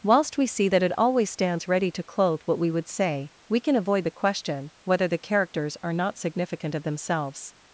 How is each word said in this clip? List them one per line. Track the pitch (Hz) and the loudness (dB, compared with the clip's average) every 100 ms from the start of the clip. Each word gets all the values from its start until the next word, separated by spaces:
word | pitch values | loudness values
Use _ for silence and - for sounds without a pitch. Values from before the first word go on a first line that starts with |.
Whilst | 196 254 311 | 6 4 4
we | - 262 | 0 0
see | - 196 | 2 2
that | 185 | 4
it | 180 - | 2 2
always | 233 254 202 | 2 2 0
stands | - 180 170 - | 0 -2 -2 0
ready | 185 185 | 0 0
to | - | -4
clothe | - - 185 160 | -8 0 2 2
what | - 156 | 0 0
we | 170 | 0
would | 165 165 | -2 -4
say, | - 185 143 143 _ _ | -2 -2 -2 -8 _ _
we | 233 | 0
can | 302 | 2
avoid | 262 185 202 | 2 2 0
the | 170 | 0
question, | - 196 196 - 143 143 _ - | 0 0 0 -6 -6 -8 _ -2
whether | 185 180 | 0 2
the | 165 | -2
characters | - 208 180 165 151 - | 0 0 0 -2 -4 -4
are | 175 | -4
not | 170 190 - | -2 -2 -2
significant | 170 175 180 - 151 | -6 -4 -6 -4 -4
of | 151 | -4
themselves. | 156 151 - 165 143 - - - _ | -4 -6 -2 -2 -2 -8 -18 -20 _